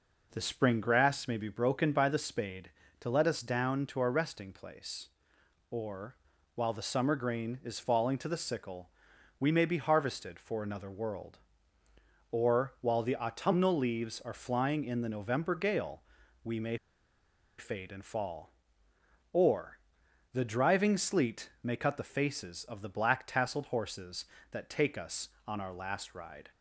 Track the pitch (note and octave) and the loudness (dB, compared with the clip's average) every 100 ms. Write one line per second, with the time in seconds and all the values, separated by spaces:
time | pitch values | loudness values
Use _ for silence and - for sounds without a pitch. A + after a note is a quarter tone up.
0 | _ _ _ A2 - - B2+ A2+ G#2+ A#2 | _ _ _ -8 -8 2 4 4 4 6
1 | C#3 C#3 - A2+ G#2+ G#2+ B2 C3 D#3 C#3+ | 6 2 -4 -4 -4 0 0 4 2 4
2 | C#3 D3 - - G2+ F#2 F2+ _ - _ | 2 2 -2 -4 -4 -8 -16 _ -20 _
3 | B2 C3 D#3+ D3+ A#2+ B2 B2+ C3+ C#3 C#3 | 0 2 2 0 -2 0 0 0 -2 0
4 | B2 C3 D#3+ - G2 F#2+ F#2+ - - - | 0 0 -2 -8 -14 -14 -16 -14 -12 -12
5 | - _ _ _ _ _ _ A#2+ A2 F#2+ | -14 _ _ _ _ _ _ -6 -6 -8
6 | A2 _ _ _ _ - A#2 G#2 - C3+ | -10 _ _ _ _ -2 -2 -2 -2 0
7 | C3 D3 B2 A#2 A2+ B2+ B2 - - A#2 | 2 2 0 -2 -4 -8 -10 -8 2 2
8 | A#2+ C3+ D#3 D#3+ - A#2 - F2+ F2+ _ | 4 0 -2 -6 -4 -6 -6 -12 -14 _
9 | _ - - _ C#3 E3 E3 E3+ D#3+ D#3 | _ -20 -20 _ 4 4 4 0 4 4
10 | C#3 - F#2+ E2+ - A2+ G#2 G2+ G2 F#2+ | 4 -6 -12 -14 -6 -4 -4 -6 -8 -6
11 | A2 F#2+ E2 - _ _ _ _ _ - | -4 -6 -10 -20 _ _ _ _ _ -20
12 | _ _ _ A#2 A#2+ A#2+ C3 _ A#2+ A#2 | _ _ _ 2 6 6 2 _ 2 2
13 | A2+ D3 A#2 - F3+ F3 F#3 E3 B2+ A2+ | 2 0 -2 0 2 4 4 4 2 0
14 | A2+ - A#2 - - B2 C3+ D3+ A#2+ A#2+ | -4 -8 -10 -10 -2 0 2 0 -2 -2
15 | A#2 G#2+ G2+ C3 E3 E3 G3 F#3 E2 C#2 | -2 -4 -2 -2 0 0 0 0 -2 -8
16 | _ - - _ A2+ A2+ A2+ A#2 _ _ | _ -20 -20 _ -6 -4 -2 -6 _ _
17 | _ _ _ _ _ - - G#2 F#2 G2 | _ _ _ _ _ -20 -8 -8 -8 -14
18 | - A2 G2 D#2+ E2+ _ _ _ _ _ | -8 -6 -4 -8 -16 _ _ _ _ _
19 | _ _ _ F3 F3 G2 E2 - _ _ | _ _ _ 4 6 4 -2 -18 _ _
20 | _ _ _ B2+ A#2 A2 C#3 F#3 G#3 G3 | _ _ _ -2 0 2 4 6 4 2
21 | - F#3+ A#2+ A2 - _ B2 A#2+ D3 - | 2 2 2 -2 -16 _ -6 0 0 -2
22 | - - C#3+ - F#2 F2 - A2 G2+ G2 | -6 -2 -2 -4 -10 -12 -12 -10 -8 0
23 | A2 B2+ - C3 B2+ D3 C3+ A#2+ G2+ - | 2 2 2 0 0 -2 -2 -4 -4 -10
24 | F2+ F2+ - - - A2 - - D3 G#2+ | -12 -12 -14 -20 -12 -12 -8 0 0 0
25 | E2 - - _ - G#2 F#2+ F2+ F#2 G2+ | -8 -10 -10 _ -8 -6 -6 -8 -6 -6
26 | - F#2 E2 D2 - _ | -8 -12 -12 -16 -18 _